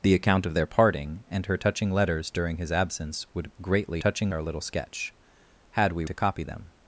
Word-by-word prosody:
The 95 - +7
account 95 0 +4
of 80 - -5
their 80 - +4
parting, 90 -4 +3
and 95 -2 -3
her 95 - +1
touching 105 0 +1
letters 95 -5 +1
during 85 -2 -2
his 85 -1 -6
absence 80 -3 -1
would - - -6
greatly 90 -3 0
touching 105 +3 +1
our 80 - -3
little 80 -1 -5
sketch, - - -5 0.6
had 100 -4 +3
we 85 -1 -3
to - - -6
copy - - 0
them. - - -12
90 Hz, 200 wpm, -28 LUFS, 80-100 Hz, 0.6 s, The